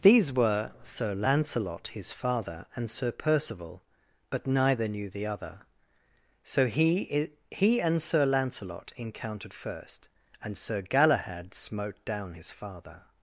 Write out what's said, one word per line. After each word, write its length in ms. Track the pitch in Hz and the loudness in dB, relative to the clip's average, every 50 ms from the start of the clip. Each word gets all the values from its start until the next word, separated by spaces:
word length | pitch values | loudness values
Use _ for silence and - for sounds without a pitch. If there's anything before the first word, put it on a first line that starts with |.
These 320 | - 196 240 240 180 139 127 | 10 10 8 8 6 4 2
were 380 | 127 120 110 104 104 113 123 - - | 4 4 4 4 0 -2 -4 -10 -10
Sir 320 | - - - - 120 104 98 | -8 -8 -4 -2 -2 -2 0
Lancelot, 760 | 95 107 131 139 151 151 - - 120 104 90 85 87 - - | 0 2 4 4 2 2 0 -2 -2 -2 -2 -6 -8 -10 -10
his 220 | - 110 92 - | -10 -8 -10 -10
father, 540 | - - - 127 127 120 98 98 82 82 - _ - | -10 -4 -2 -2 -2 -2 -2 -6 -8 -10 -12 _ -6
and 140 | 123 120 113 | -6 -6 -4
Sir 220 | - - 131 120 | -4 -4 -4 -4
Percival, 720 | - - - 156 156 147 - - 107 87 85 82 87 92 _ _ _ _ _ _ _ _ _ _ | -4 -2 0 2 2 2 0 -4 -6 -8 -8 -12 -12 -14 _ _ _ _ _ _ _ _ _ _
but 160 | - 123 - | -6 -4 0
neither 400 | 135 131 135 131 135 135 113 113 | 0 2 4 4 4 4 2 0
knew 240 | 107 104 104 104 98 | -2 -2 -4 -6 -6
the 160 | 98 101 104 | -4 -4 -4
other. 340 | 107 107 - 87 82 85 98 - _ _ _ _ _ _ _ _ _ _ _ _ _ _ _ _ | -4 -4 -4 -6 -10 -12 -14 -20 _ _ _ _ _ _ _ _ _ _ _ _ _ _ _ _
So 220 | - - 143 131 | -2 2 2 2
he 640 | 120 101 139 160 160 170 196 214 - 143 147 151 156 - _ _ _ | 2 4 2 4 4 4 2 -2 0 -2 -2 -2 -2 -8 _ _ _
he 280 | - - 196 214 240 233 | -2 2 4 4 4 4
and 220 | 180 165 165 165 | 2 2 2 0
Sir 240 | - - - 156 143 | 0 2 2 4 4
Lancelot 680 | 135 135 135 135 127 - - 101 90 87 92 - - - | 4 4 2 0 0 -4 -6 -8 -8 -8 -10 -10 -14 -10
encountered 580 | - 117 113 107 - - 110 107 101 - 98 - | -8 -8 -8 -8 -6 -6 -6 -6 -6 -8 -12 -14
first, 540 | - - 113 92 80 - - - - - _ _ _ _ _ - _ - | -8 -8 -6 -6 -6 -10 -14 -18 -18 -20 _ _ _ _ _ -20 _ -8
and 140 | 110 101 | -6 -6
Sir 240 | - - - 110 101 | -6 -4 -2 -4 -4
Galahad 720 | 95 - - 135 151 160 135 98 - - 90 87 87 101 - | -2 0 4 4 6 6 4 2 0 -6 -8 -8 -10 -8 -8
smote 500 | - - - 110 104 104 104 98 _ _ | -8 -8 -6 -4 -4 -4 -6 -8 _ _
down 300 | - 107 104 101 92 | -6 -4 -4 -4 -8
his 180 | 85 82 82 - | -10 -12 -12 -14
father. 540 | - - 104 101 95 87 _ 82 80 87 - _ _ _ | -12 -12 -12 -12 -12 -12 _ -16 -18 -18 -20 _ _ _